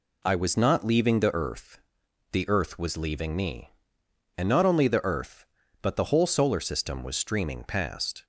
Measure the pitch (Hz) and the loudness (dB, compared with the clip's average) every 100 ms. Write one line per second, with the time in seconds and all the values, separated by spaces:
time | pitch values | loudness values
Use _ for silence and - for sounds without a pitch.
0 | _ _ 95 95 90 - 123 165 110 117 | _ _ 0 2 2 2 4 2 2 2
1 | 117 113 107 82 69 57 - - _ _ | 4 4 2 0 -4 -6 -16 -20 _ _
2 | _ _ _ 95 92 101 80 - 82 82 | _ _ _ -4 2 2 0 -4 -6 -4
3 | 80 76 80 82 92 60 - _ _ _ | -4 -2 -2 -2 -4 -6 -16 _ _ _
4 | _ _ _ - 92 139 185 170 131 107 | _ _ _ -4 2 4 4 4 4 2
5 | 95 73 64 - _ _ _ _ 101 - | 0 -4 -6 -16 _ _ _ _ -4 -2
6 | 92 151 175 - 143 92 - 71 - 67 | 2 2 2 2 2 0 -2 -6 -4 -6
7 | 64 - - 107 82 64 - 101 73 - | -6 -6 -2 -2 -2 -6 -6 -6 -6 -6
8 | - - | -8 -8